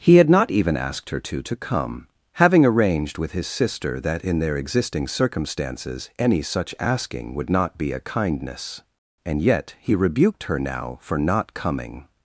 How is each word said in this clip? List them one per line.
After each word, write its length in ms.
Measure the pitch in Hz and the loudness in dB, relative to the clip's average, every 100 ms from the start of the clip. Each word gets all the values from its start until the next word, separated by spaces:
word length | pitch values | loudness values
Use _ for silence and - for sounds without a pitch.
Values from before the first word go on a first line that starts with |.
He 140 | - | 10
had 160 | 175 156 | 8 10
not 180 | 180 220 | 6 4
even 280 | 101 85 67 | 2 2 0
asked 340 | 67 71 - | -4 -8 -8
her 80 | 71 | -8
to 240 | - 71 | -6 -8
to 120 | - | -6
come, 520 | - - 92 62 60 - _ _ | -10 -4 -2 -2 -8 -14 _ _
having 320 | - 170 175 | 2 6 8
arranged 540 | 131 113 104 80 73 - | 6 6 2 2 -2 -4
with 140 | 80 | -6
his 120 | 92 | -4
sister 540 | 80 - 123 - 76 64 | -6 -2 -2 -2 -6 -4
that 260 | 71 82 | -4 -4
in 140 | 92 82 | -2 0
their 180 | 80 71 | 0 -2
existing 500 | 69 120 - 78 67 | -2 -2 -2 -6 -6
circumstances 1000 | - 127 - 73 - 67 62 69 64 - - | -2 -2 -2 -6 -6 -8 -8 -10 -10 -12 -2
any 240 | 120 87 | 0 2
such 320 | 73 92 87 - | 0 -4 -6 -4
asking 560 | 113 127 - 64 58 | -2 -2 -4 -10 -8
would 160 | 67 71 | -8 0
not 260 | 92 90 - | 0 0 -4
be 140 | 73 | -4
a 80 | 65 | -4
kindness; 840 | - 117 101 71 64 64 - - _ _ _ _ 85 | -6 -2 -2 -2 -6 -10 -14 -16 _ _ _ _ -6
and 160 | 76 | 0
yet 320 | 95 90 - - | 2 0 -4 -10
he 160 | - | -2
rebuked 500 | 98 92 78 202 - | 2 2 4 2 2
her 140 | - 76 | -4 -4
now 380 | 67 64 62 64 | -2 -6 -8 -12
for 160 | - 78 | -4 -2
not 340 | 78 107 - | 0 0 -4
coming! 560 | - 90 69 58 60 - _ | -6 -4 -4 -8 -14 -18 _